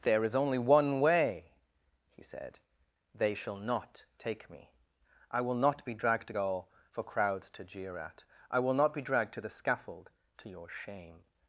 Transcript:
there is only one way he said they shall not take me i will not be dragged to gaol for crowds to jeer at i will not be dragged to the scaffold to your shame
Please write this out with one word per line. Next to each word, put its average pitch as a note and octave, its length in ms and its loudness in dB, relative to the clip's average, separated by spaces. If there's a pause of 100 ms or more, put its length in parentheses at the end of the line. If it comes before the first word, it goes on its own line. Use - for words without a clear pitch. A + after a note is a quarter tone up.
there A2 200 4
is A2 120 0
only C3+ 220 2
one C#3 420 6
way C#3 540 2 (600)
he - 80 -18
said - 360 -12 (540)
they G#2+ 200 2
shall G2+ 240 -6
not A2 480 -4 (120)
take - 320 -8
me - 220 -18 (580)
i A#2+ 120 0
will B2 140 0
not C3+ 300 2
be A#2+ 80 -6
dragged A2+ 340 0
to A2+ 60 -10
gaol F#2+ 380 -2 (220)
for A#2 120 -6
crowds G2 480 -2
to G2 120 -14
jeer F#2 340 -10
at D#2 260 -12 (260)
i B2+ 100 2
will C3 140 2
not C#3+ 200 4
be D3 80 -6
dragged B2+ 320 -2
to A2+ 80 -8
the G2+ 80 -8
scaffold - 640 -6 (260)
to - 120 -16
your F2 200 -14
shame E2+ 540 -14 (240)